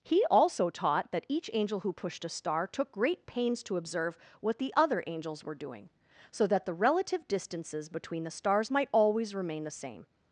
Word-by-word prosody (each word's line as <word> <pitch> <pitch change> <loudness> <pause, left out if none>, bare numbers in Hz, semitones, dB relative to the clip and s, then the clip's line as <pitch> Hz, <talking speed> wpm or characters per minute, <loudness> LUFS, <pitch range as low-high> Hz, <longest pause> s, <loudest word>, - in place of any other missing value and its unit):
He 365 +8 +4
also 265 - +6
taught 150 -3 0
that 170 - -2
each 310 +4 -2
angel 210 -3 0
who 195 -2 -1
pushed 175 0 -8
a 170 - -5
star 165 +2 -2
took 275 +6 -3
great 255 - 0
pains 240 -1 -1
to 190 -4 -3
observe 165 0 -3 0.2
what 220 +2 -1
the 265 0 -4
other 315 +2 +5
angels 160 -2 -7
were 155 +1 -8
doing, 130 -8 -12 0.4
so 215 - +3
that 195 -2 +2
the 180 - -3
relative 320 - +2
distances 165 -5 -5
between 165 0 -6
the 165 - -6
stars 205 +7 +1
might 280 -1 +2
always 215 -1 +4
remain 165 -5 -4
the 155 - -7
same. - - -11
195 Hz, 200 wpm, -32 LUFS, 165-240 Hz, 0.4 s, also